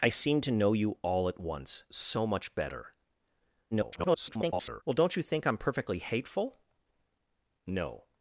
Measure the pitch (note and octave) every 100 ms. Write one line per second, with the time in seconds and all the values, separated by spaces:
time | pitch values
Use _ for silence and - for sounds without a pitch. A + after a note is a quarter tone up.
0 | A#2+ - D3 D3 C3+ A2 G#2 A2 G#2 -
1 | F2 F#2 F2+ F2+ E2 D2+ C#2 - - -
2 | - A#2 A2 G2 - - D2 C2 - _
3 | _ _ _ _ _ _ _ A2 - -
4 | E3+ E3 - A3 E3+ F2+ - G#2+ - D#3
5 | F3+ F#3 D3+ D#3 C#3+ A2+ - - A#2 F2
6 | - A#2 - - B3 - _ _ _ _
7 | _ _ _ _ _ _ - F#2 D2 G#1+
8 | _ _